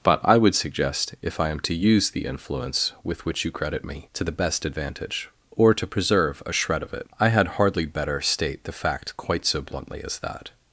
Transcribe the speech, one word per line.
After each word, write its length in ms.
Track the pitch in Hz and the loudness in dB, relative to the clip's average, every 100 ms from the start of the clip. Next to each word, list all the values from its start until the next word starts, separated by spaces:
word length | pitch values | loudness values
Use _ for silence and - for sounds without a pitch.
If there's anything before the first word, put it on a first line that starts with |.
But 160 | - 85 | 4 4
I 140 | - 117 | 6 6
would 180 | 107 | 6
suggest 600 | - 76 73 69 67 - - | 4 -4 -2 -2 -2 -6 -6
if 180 | - - | -8 -2
I 100 | 80 | -2
am 100 | 78 | -2
to 140 | - | -4
use 340 | 85 104 107 - | 2 4 6 4
the 160 | - | -2
influence 680 | - 135 - - 64 - - - | -6 -8 -6 -6 -4 -4 -4 -4
with 220 | 85 82 | -6 -4
which 200 | 85 80 | -4 -4
you 60 | 82 | -6
credit 340 | - 76 76 | -4 -4 -4
me 220 | - 76 - | -8 -12 -12
to 100 | - | -6
the 80 | 85 | -4
best 340 | 80 87 - | -2 -2 -2
advantage, 640 | 78 73 71 71 - - - _ _ | -4 -6 -8 -8 -8 -8 -10 _ _
or 240 | - 113 | 4 6
to 120 | 110 - | 6 0
preserve 560 | 104 90 101 78 71 - | -2 2 2 2 -2 -6
a 60 | |
shred 300 | - - 80 | -4 0 -2
of 100 | - | -4
it, 160 | - - - | -10 -12 0
I 100 | 113 | 4
had 200 | 110 87 | 4 2
hardly 360 | - 101 90 | 4 2 2
better 360 | 78 76 73 71 | -2 -4 -4 -2
state 440 | - - 76 - | -2 0 -2 -4
the 80 | - | -10
fact 440 | - 82 69 - - | -4 -2 -2 -8 -10
quite 280 | - 85 | -4 -2
so 160 | - 76 | 0 -2
bluntly 400 | 73 67 - - | -4 -10 -10 -12
as 140 | - - | -8 -8
that. 300 | - - - _ _ | -8 -10 -14 _ _